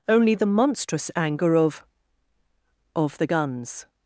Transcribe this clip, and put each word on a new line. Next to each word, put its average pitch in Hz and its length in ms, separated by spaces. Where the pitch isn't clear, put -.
Only 226 280
the 208 120
monstrous 208 680
anger 165 400
of 160 300
of 151 240
the 156 100
guns. 139 640